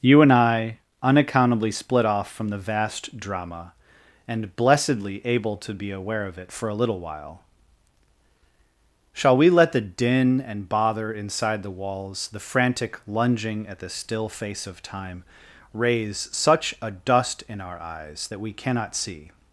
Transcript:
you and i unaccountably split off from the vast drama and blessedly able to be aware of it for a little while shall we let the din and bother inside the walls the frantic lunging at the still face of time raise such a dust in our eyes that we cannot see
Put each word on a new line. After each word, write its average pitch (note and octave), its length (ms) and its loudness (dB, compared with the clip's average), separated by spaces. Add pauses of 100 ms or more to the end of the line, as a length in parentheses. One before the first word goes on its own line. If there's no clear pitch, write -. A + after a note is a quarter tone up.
you C#3+ 200 10
and C#3 100 8
i A#2 440 2 (260)
unaccountably B2+ 640 4
split A#2 380 0
off G2+ 240 0
from G#2+ 180 -6
the G2+ 80 -4
vast G#2+ 640 -6
drama F2+ 540 -10 (540)
and A2 280 -6
blessedly A#2 680 2
able A2 340 -2
to - 160 -10
be G2+ 180 -8
aware G2+ 340 -6
of F#2 140 -12
it F#2 120 -16
for - 160 -6
a G#2+ 60 -4
little G#2+ 260 0
while D#2 440 -12 (1700)
shall C3 240 4
we D#3+ 140 8
let E3+ 220 6
the B2+ 80 2
din B2+ 600 2
and G#2 260 -10
bother A2 420 0
inside G#2+ 500 -4
the G2 80 -10
walls G2 640 -8
the G#2+ 60 -10
frantic B2 580 0 (100)
lunging A2 600 -2
at G2 100 -14
the F#2 100 -12
still A2 380 -6
face G#2 380 -10
of F#2 160 -14
time F#2 420 -12 (480)
raise A2+ 600 -2
such - 500 2
a A2 80 -6
dust B2 580 0
in G#2 140 -10
our F2+ 180 -10
eyes D#2+ 500 -12
that G2+ 120 -10
we A2 120 -8
cannot A#2+ 420 -4
see D#2+ 360 -10 (220)